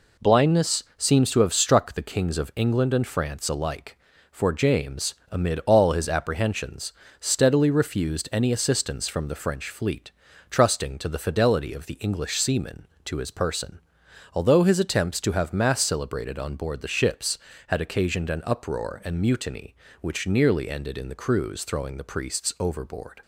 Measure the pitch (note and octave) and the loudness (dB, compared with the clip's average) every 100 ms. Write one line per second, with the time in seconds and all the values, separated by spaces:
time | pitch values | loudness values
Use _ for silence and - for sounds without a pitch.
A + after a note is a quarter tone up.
0 | _ _ G#2 A#2 D3 E3+ D#3+ - - _ | _ _ 6 6 6 2 0 -4 -8 _
1 | - C#3 B2+ A#2+ G2 - - B2 - - | 4 4 4 4 4 2 4 4 4 -10
2 | - - F2 D#2 C#2+ - A#2 A#2 C3 B2+ | -6 -4 -2 -2 -6 -2 0 2 2 0
3 | B2 - D2+ C#2+ - D2 D2+ C#2+ - - | 0 -4 -4 -6 -6 -2 -2 -4 -14 -20
4 | _ _ _ - F#2+ D#2 C#3 A#2 C#2 C2+ | _ _ _ -2 -2 2 2 2 -2 -6
5 | - - _ F#2 F2 D#2+ - A2 F#2 E2 | -8 -8 _ -2 0 0 6 6 6 2
6 | D#2 D#2+ - D#2+ A2 G#2+ C#2 - - _ | 0 -2 -2 -2 -2 -2 -8 -10 -14 _
7 | - _ - - C3 C#3+ D3 C#3+ C#3+ G#2 | -20 _ -4 4 4 6 4 2 0 0
8 | D#2+ D#2 - G#2+ B2 A#2+ - B2+ - C2 | -2 -2 -2 0 0 0 0 0 -2 -6
9 | - - D2+ C#2+ F2 C#2 - - A2 D2+ | -6 -6 -6 -4 -6 -6 -10 -4 -4 -4
10 | - _ _ - _ - A#2 - C#2 C2+ | -12 _ _ -20 _ 4 4 4 -4 -6
11 | F2 D#2 - E2+ A#2+ F#2+ C#2 C#2 E2+ - | -6 -4 -2 2 4 2 -2 -10 -10 -4
12 | G#2 F2 D2 - - C3 C2+ C2+ - _ | -2 -2 -4 -2 0 -2 -4 -12 -20 _
13 | - D2 B1+ - F2 - - - _ _ | -8 -6 -6 -2 -2 -2 -10 -14 _ _
14 | _ - - - F2+ D#3+ F3 F3+ F#3+ A#2 | _ -20 -8 0 4 6 6 4 2 0
15 | F2 - - F#2 E2 F#2 A#2+ C3+ - D#2 | 0 -2 -2 0 -2 0 0 0 0 -2
16 | C#2+ C2+ A#1+ C2+ C#2 C#2 D#2+ C#2 C#2+ - | -4 -6 -6 -6 -6 -6 -6 -6 -6 0
17 | G#2+ - - - - - - F2+ - - | 0 0 -6 -6 -12 -20 -4 -4 -2 0
18 | F2+ E2+ E2 D#2+ - B2 - B1+ A1 - | 0 0 -2 -4 -2 -4 -2 -6 -6 -8
19 | F2+ E2+ G#2+ B2+ - A1+ - _ - - | -6 0 0 0 -4 -8 -14 _ -20 -8
20 | E2+ - F#2 G#2+ C#3+ E2+ - D2 C#2+ C2 | -6 -4 0 4 4 2 -2 -6 -8 -8
21 | C2 C2 - A2+ A#1+ G1+ - D#2 C2+ C2+ | -10 -6 0 0 0 -8 -6 -4 -4 -8
22 | - - C2 - - - F2+ D2+ C2 - | -8 -8 -6 -6 -6 -2 -4 -4 -10 -12
23 | - - | -14 -16